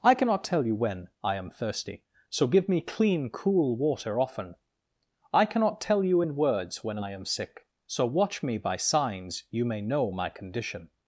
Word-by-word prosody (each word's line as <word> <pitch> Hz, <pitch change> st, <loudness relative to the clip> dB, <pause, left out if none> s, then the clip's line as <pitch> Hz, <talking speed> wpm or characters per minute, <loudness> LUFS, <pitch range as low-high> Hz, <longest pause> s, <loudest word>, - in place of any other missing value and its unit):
I 250 Hz, +1 st, +9 dB
cannot 235 Hz, -6 st, +2 dB
tell 165 Hz, -7 st, +1 dB
you 110 Hz, -1 st, +1 dB
when 100 Hz, -5 st, -3 dB
I 95 Hz, -, +1 dB
am 90 Hz, -4 st, -8 dB
thirsty, -, -, -5 dB, 0.3 s
so -, -, +2 dB
give 190 Hz, 0 st, +5 dB
me 180 Hz, -4 st, +2 dB
clean, 175 Hz, -, +1 dB
cool 170 Hz, -, +2 dB
water 125 Hz, -5 st, -1 dB
often. 130 Hz, -9 st, -3 dB, 0.8 s
I 210 Hz, -, +7 dB
cannot 215 Hz, 0 st, +1 dB
tell 210 Hz, -2 st, +2 dB
you 180 Hz, -2 st, +4 dB
in 160 Hz, -4 st, 0 dB
words 100 Hz, -, 0 dB
when 105 Hz, -1 st, -4 dB
I 100 Hz, -1 st, -5 dB
am 95 Hz, -1 st, -11 dB
sick, -, -, -4 dB, 0.2 s
so -, -, 0 dB
watch 195 Hz, +10 st, 0 dB
me 120 Hz, -7 st, -2 dB
by -, -, -2 dB
signs 95 Hz, -, 0 dB
you 120 Hz, +2 st, -1 dB
may 110 Hz, -3 st, -2 dB
know 110 Hz, -1 st, 0 dB
my 90 Hz, -1 st, -3 dB
condition. 95 Hz, -4 st, -8 dB
130 Hz, 190 wpm, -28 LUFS, -, 0.8 s, I